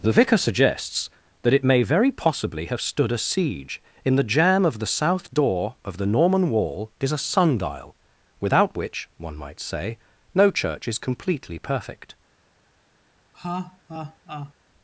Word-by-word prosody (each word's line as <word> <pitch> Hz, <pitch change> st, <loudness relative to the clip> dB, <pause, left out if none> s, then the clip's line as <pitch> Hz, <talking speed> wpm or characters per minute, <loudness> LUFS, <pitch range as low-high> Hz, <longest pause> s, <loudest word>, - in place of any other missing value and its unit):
The 110 Hz, -, +3 dB
vicar -, -, +6 dB
suggests -, -, +1 dB, 0.3 s
that 120 Hz, -, +4 dB
it 140 Hz, 0 st, +4 dB
may 130 Hz, -2 st, +5 dB
very 205 Hz, -, +3 dB
possibly 135 Hz, -, -2 dB
have -, -, -5 dB
stood -, -, 0 dB
a 120 Hz, -, -1 dB
siege. 135 Hz, -, -2 dB, 0.2 s
In 130 Hz, 0 st, +3 dB
the 140 Hz, -, +3 dB
jamb 180 Hz, -, +4 dB
of 125 Hz, -10 st, 0 dB
the 110 Hz, -, -4 dB
south 180 Hz, -, 0 dB
door 115 Hz, -12 st, 0 dB
of 100 Hz, -4 st, -9 dB
the 100 Hz, 0 st, -2 dB
Norman 175 Hz, -, +3 dB
wall 110 Hz, -2 st, -2 dB
is 135 Hz, +1 st, -1 dB
a 150 Hz, -, -1 dB
sundial, 150 Hz, -, 0 dB, 0.4 s
without -, -, +3 dB
which, -, -, -6 dB
one 80 Hz, -2 st, -11 dB
might 70 Hz, -1 st, -13 dB
say, 110 Hz, +4 st, -6 dB, 0.4 s
no 200 Hz, +2 st, +6 dB
church 190 Hz, -, -3 dB
is 115 Hz, -1 st, -1 dB
completely 130 Hz, -, -5 dB
perfect. -, -, -7 dB
130 Hz, 145 wpm, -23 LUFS, 105-170 Hz, 0.4 s, vicar